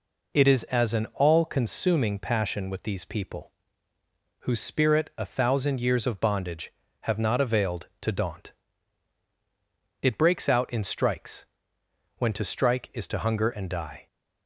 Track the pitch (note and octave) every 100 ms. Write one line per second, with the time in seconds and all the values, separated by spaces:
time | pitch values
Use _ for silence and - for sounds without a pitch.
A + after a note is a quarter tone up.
0 | _ _ _ D3 C3+ C3 - B2 A#2 A2
1 | A2+ - C#3+ E3 D#3+ C#3 A2+ - F3+ E3
2 | A2 G2+ - A#2 G#2+ G#2 F#2+ F#2+ - G2
3 | - G#2+ F#2 D#2+ - _ _ _ _ _
4 | _ _ _ _ - A#2+ - - D#3 D3+
5 | D#3 - G#2 - B2 C#3 C#3 C3 B2 B2
6 | B2 G#2 G#2+ G2+ F2+ E2 - _ _ _
7 | - G#2+ A2 B2 C3 A2 F#2+ F2 - _
8 | - F#2+ F2+ D#2 - _ _ _ _ _
9 | _ _ _ _ _ _ _ _ _ _
10 | C3 - E3 F3+ - B2 B2+ A2+ G2+ -
11 | A#2+ F#2 - - - _ _ _ _ _
12 | _ _ A#2 - G#2 - B2+ B2+ - -
13 | - F2+ A2+ A2 A2 G#2 F#2+ F2 D2+ -
14 | _ _ _ _